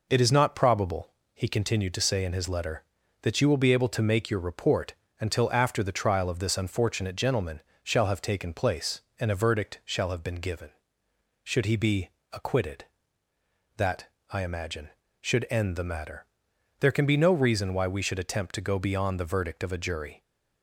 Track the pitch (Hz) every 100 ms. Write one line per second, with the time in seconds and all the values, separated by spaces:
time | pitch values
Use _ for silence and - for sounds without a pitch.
0 | _ 127 120 143 147 - 127 107 92 82
1 | - _ _ _ 117 110 98 113 95 90
2 | - 98 92 92 87 87 80 78 _ _
3 | _ _ 117 - 143 143 131 127 123 -
4 | 110 110 - 101 87 - 156 104 - -
5 | _ _ 107 - 117 120 123 - 101 -
6 | 113 95 90 87 95 - 92 - 117 -
7 | 92 90 123 123 85 78 _ _ - 127
8 | 101 98 - 101 87 82 123 78 - -
9 | _ _ 113 95 113 107 98 - - -
10 | 92 90 85 87 90 85 76 _ _ _
11 | _ _ _ _ - 135 110 110 107 101
12 | 92 _ _ - - 131 80 71 - _
13 | _ _ _ _ _ _ _ - 98 85
14 | - _ _ 101 90 85 80 78 76 _
15 | _ _ - 123 120 113 101 87 87 80
16 | 78 73 _ _ _ _ _ _ 139 -
17 | 143 147 170 175 127 104 95 92 92 98
18 | - 95 - 110 92 - 95 98 98 95
19 | 98 92 87 95 90 - 92 92 87 82
20 | 76 - _ _ _ _